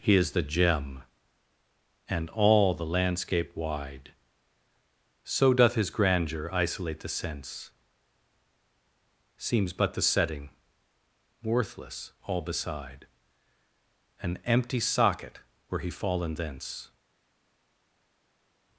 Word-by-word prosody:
He 105 Hz, -, +6 dB
is 90 Hz, -2 st, +4 dB
the -, -, +1 dB
gem; 75 Hz, -4 st, +1 dB, 1.1 s
and 80 Hz, -1 st, -3 dB
all 105 Hz, -3 st, +5 dB
the 85 Hz, 0 st, -6 dB
landscape 90 Hz, 0 st, 0 dB
wide 70 Hz, -4 st, -6 dB, 1.1 s
(So 135 Hz, -1 st, +4 dB
doth 120 Hz, -1 st, +6 dB
his 110 Hz, -5 st, 0 dB
grandeur 85 Hz, -6 st, +1 dB
isolate 85 Hz, -3 st, -2 dB
the -, -, -8 dB
sense) 70 Hz, -7 st, -6 dB, 1.7 s
Seems 100 Hz, -6 st, 0 dB
but -, -, 0 dB
the -, -, -4 dB
setting, 75 Hz, -3 st, +2 dB, 0.9 s
worthless 115 Hz, -1 st, -3 dB
all 90 Hz, -, -2 dB
beside, 75 Hz, -5 st, -5 dB, 1.2 s
An 90 Hz, +1 st, -3 dB
empty 120 Hz, +1 st, +2 dB
socket, 110 Hz, -, +1 dB, 0.3 s
were -, -, -3 dB
he 90 Hz, -, -4 dB
fallen 90 Hz, -4 st, -3 dB
thence. 75 Hz, -5 st, -7 dB
85 Hz, 95 wpm, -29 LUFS, 80-100 Hz, 1.7 s, He